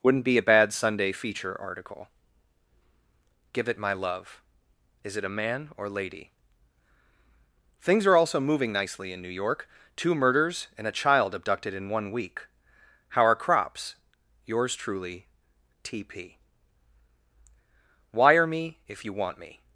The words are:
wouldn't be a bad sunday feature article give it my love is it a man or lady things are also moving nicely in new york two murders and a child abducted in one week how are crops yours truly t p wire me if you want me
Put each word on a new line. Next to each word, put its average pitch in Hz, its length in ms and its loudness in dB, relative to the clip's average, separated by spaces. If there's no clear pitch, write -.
wouldn't 131 220 4
be 127 120 4
a 107 60 4
bad 107 300 6
sunday 101 380 0
feature 95 480 -8
article - 500 -14
give 120 160 -2
it 117 80 -4
my 101 160 -4
love 92 480 -6
is 101 120 -10
it 104 80 -4
a 95 60 -4
man 117 480 -4
or 101 120 -8
lady 98 420 -8
things 196 280 2
are 190 80 8
also 165 240 4
moving 135 320 0
nicely 98 420 -6
in 90 80 -12
new 90 80 -12
york 98 400 -4
two 165 200 0
murders 147 520 2
and 107 100 -6
a 107 40 -2
child 117 440 2
abducted 98 380 -2
in 98 160 -8
one 104 220 -4
week 110 360 -8
how 120 140 4
are 113 120 8
crops - 600 0
yours 120 300 -2
truly 92 520 -8
t 107 200 -10
p - 360 -16
wire 151 360 6
me 160 400 -6
if - 180 -16
you 104 80 -6
want 95 240 -4
me 85 240 -20